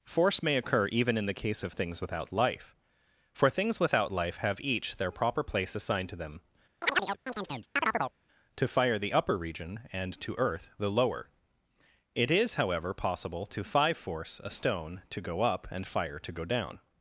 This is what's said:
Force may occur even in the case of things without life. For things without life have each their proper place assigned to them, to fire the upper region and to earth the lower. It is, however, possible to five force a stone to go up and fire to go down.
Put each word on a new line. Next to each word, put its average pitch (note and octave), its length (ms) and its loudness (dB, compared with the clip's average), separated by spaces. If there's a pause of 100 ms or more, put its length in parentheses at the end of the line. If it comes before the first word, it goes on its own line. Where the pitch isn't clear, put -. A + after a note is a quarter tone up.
Force - 400 2
may D3 140 2
occur A#2+ 300 4
even A#2 300 2
in G#2 80 0
the G2 80 0
case G#2+ 300 -2
of F#2+ 100 -6
things E2+ 280 -2
without E2+ 320 -4
life. A2+ 420 0 (580)
For - 160 6
things G#3+ 300 0
without B2 320 4
life F2 260 -2
have G2+ 220 0
each B2+ 380 -4
their F#2 140 0
proper A#2+ 320 0
place F#2+ 320 -2
assigned G2 340 -2
to - 60 -8
them, D#2+ 260 -10 (2250)
to B2+ 120 2
fire B2+ 300 4
the G2+ 160 0
upper C#3 240 2
region E2+ 420 -6 (120)
and F#2 280 -4
to - 180 -4
earth G#2 400 0
the G2+ 140 0
lower. G2+ 380 0 (840)
It A#2+ 160 2
is, G3+ 260 2
however, F2+ 360 0
possible F2+ 540 -4
to - 180 -6
five D3+ 320 2
force - 480 -6
a G2 60 -8
stone F2+ 600 -2
to - 120 -6
go F2 200 -2
up A2 280 0
and F#2 160 -6
fire D#2 340 -2
to - 120 -10
go E2+ 120 -6
down. F#2 360 -2 (200)